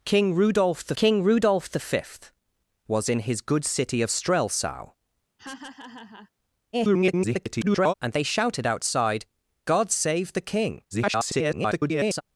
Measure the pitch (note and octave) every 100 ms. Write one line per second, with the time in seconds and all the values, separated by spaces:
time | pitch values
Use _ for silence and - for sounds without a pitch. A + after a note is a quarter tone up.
0 | - G3+ G3 E3+ G#3+ G#3 F#3 E3 - C#3
1 | A3 G#3+ F#3 A#3 G#3+ F#3+ - E3 - G#2+
2 | - - - _ _ _ _ _ - A2
3 | G#2+ A#2 A2 A2+ - D3+ - - C3 A#2+
4 | A2+ - - F3+ A2 - D#2+ B1+ - _
5 | _ _ _ _ C4+ C4+ C#4+ C#4 A#3+ A#3+
6 | A3 G#3 G#3 _ _ _ _ A#3+ G#3+ F#3
7 | F#3 F3+ F#3 A#2+ - - F3+ G3 F3+ F#3+
8 | F3 D3 C#3+ - A#3+ - A#2+ A2 - C3+
9 | A2+ A2 - _ _ _ - E3+ A3 -
10 | D#3+ E3 F#3 - - G#3 G3 D2+ _ G#2+
11 | G3+ - - - D3 A#2 G#2+ E3+ D3 D#3
12 | G#3+ - _